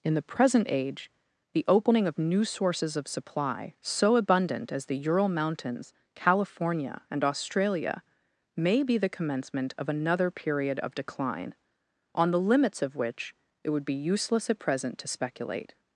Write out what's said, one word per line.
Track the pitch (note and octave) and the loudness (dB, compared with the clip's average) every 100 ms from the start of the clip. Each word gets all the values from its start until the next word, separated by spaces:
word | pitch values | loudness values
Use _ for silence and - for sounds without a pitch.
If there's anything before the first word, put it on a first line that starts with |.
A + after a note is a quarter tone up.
In | D#3+ | 0
the | D#3 - | -2 -2
present | - C4 A#3+ G3 | 4 6 6 2
age | C#3 C3+ C#3 - _ _ _ _ | -2 -2 -8 -14 _ _ _ _
the | E3 - | -2 4
opening | G3 A3+ A#3 F#3 | 4 6 4 2
of | D3+ | 0
new | D#3+ F#3+ | 0 2
sources | A3 - F#3 E3+ D#3+ | 0 0 0 0 -2
of | D3+ C#3 | -4 -6
supply, | - - D3+ C#3 G#2 G#2+ - | -10 -6 -4 -2 -4 -10 -12
so | - - G3+ | -8 2 4
abundant | A#3+ G3+ F#3 F3+ A#2 - | 4 4 2 2 -4 -4
as | C#3 | -6
the | - | -4
Ural | C#3 D3+ F3 G3+ | -4 0 2 2
Mountains, | E3 D#3 D#3+ B2+ A#2+ - _ _ | 0 -2 -2 -6 -8 -10 _ _
California, | - - F#3+ G3 - E3+ E3+ C3 - _ | 0 2 4 0 -2 -2 -2 -4 -8 _
and | C#3+ | -2
Australia, | C#3 C#3+ - F#3+ G3+ F3+ D2+ - _ _ _ _ _ | -2 -2 -4 -2 0 0 -4 -6 _ _ _ _ _
may | - E3 A#3+ | -2 2 2
be | C4+ A#3 | 2 0
the | F#3+ | 0
commencement | - D#3 C3 - C#3 C3 - | -2 -2 -2 -4 -4 -4 -4
of | C#3 | -4
another | D3+ D#3 F3+ F3+ | -2 0 0 0
period | - D#3 C#3+ C#3 C3+ | -2 -2 0 -2 -2
of | B2+ | -4
decline, | C#3 - - C3 E2+ F2 - _ _ _ _ _ | -6 -8 -4 -4 -4 -10 -14 _ _ _ _ _
on | - E3+ | 0 2
the | F3 | 2
limits | F#3+ C4 B3 - | 4 4 2 0
of | C#3 | -6
which | C#3+ A#2 - - _ _ _ | -2 -4 -4 -14 _ _ _
it | - | -2
would | D3+ | -2
be | C#3+ C#3 D3+ | -2 -4 0
useless | G3+ - A3+ - | -2 0 -2 0
at | A3 | -2
present | - C3+ B2+ - | 0 -2 -4 -8
to | - | -10
speculate. | - B2 - A#2 F#2+ - _ _ | -6 -8 -6 -8 -6 -10 _ _